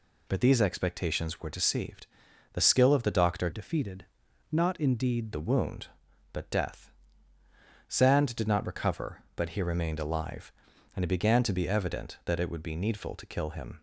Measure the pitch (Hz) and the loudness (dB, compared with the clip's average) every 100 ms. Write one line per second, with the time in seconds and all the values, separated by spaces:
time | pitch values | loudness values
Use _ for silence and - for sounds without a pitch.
0 | _ _ _ 95 123 123 101 - 90 - | _ _ _ 2 4 6 4 2 -2 0
1 | 85 - 82 - 78 85 - 127 - - | -2 -2 -4 -6 -8 -2 -2 -2 -6 -10
2 | - _ _ _ _ - - - 127 143 | -20 _ _ _ _ 0 2 6 6 6
3 | 110 92 87 - 85 - - 160 101 95 | 2 4 2 2 -4 -4 -4 -4 -4 -8
4 | - _ _ _ _ 156 175 185 147 117 | -16 _ _ _ _ 0 0 0 0 2
5 | 127 117 113 76 85 131 87 50 - - | 0 -2 -4 -6 0 0 0 -6 -14 -20
6 | _ _ _ 87 - 98 71 - - _ | _ _ _ -10 -2 -2 -2 -8 -20 _
7 | _ _ _ _ _ _ - - _ - | _ _ _ _ _ _ -20 -20 _ 4
8 | 127 139 147 117 107 101 95 - 98 87 | 6 6 2 -2 0 0 -2 -2 -2 -2
9 | 57 - _ - 85 104 87 85 82 78 | -8 -10 _ -6 -4 -2 -2 0 0 -2
10 | 76 80 80 - - _ _ _ _ - | -2 -2 -4 -10 -16 _ _ _ _ -4
11 | 90 90 107 120 113 92 80 104 90 58 | -2 2 4 4 2 -2 0 0 -2 -6
12 | 57 - - 85 87 82 82 80 104 104 | -8 -10 -4 -2 -2 -4 -6 -2 -2 -4
13 | - - - - 78 80 60 98 | -8 -10 -8 -4 -4 -6 -10 -12